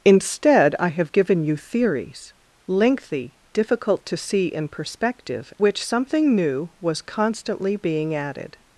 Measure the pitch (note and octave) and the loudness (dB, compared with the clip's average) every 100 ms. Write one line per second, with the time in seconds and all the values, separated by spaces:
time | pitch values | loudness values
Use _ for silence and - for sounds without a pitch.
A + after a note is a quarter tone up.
0 | G3+ G3 - - D4 B3+ D3 D3 F3 D#3+ | 8 6 4 0 4 6 4 2 -2 -2
1 | E3 G3+ F#3+ F#3 D3+ D3+ - A#3 A#3+ C3+ | 0 0 2 2 0 -2 -4 0 0 0
2 | F2+ - - _ _ _ - F#3+ A#3 C4+ | -6 -16 -20 _ _ _ -4 2 2 0
3 | - D3 B2 _ _ - A3 A#3 - F#3 | -4 -8 -8 _ _ -4 -2 -2 0 -2
4 | - E3+ - G3+ F3+ - D3+ - D#3 - | -2 -10 -4 -2 -2 -4 -8 -8 -12 -4
5 | A#3 B3 - A#2 B2+ - G#3 G3+ - A#3 | -4 -4 -8 -10 -10 0 0 0 -4 -4
6 | C4 D#4 D4+ G#3+ D#3+ C3 E3+ _ E3+ D#3 | 0 0 2 2 0 -2 -6 _ -6 -6
7 | - - A3 G#3+ - G3+ G3 G3+ E3+ D#3 | -8 -2 -2 -2 -8 -4 -4 -2 -2 -2
8 | D#3 D3+ C#3+ C3 - - _ | -2 -4 -6 -10 -14 -18 _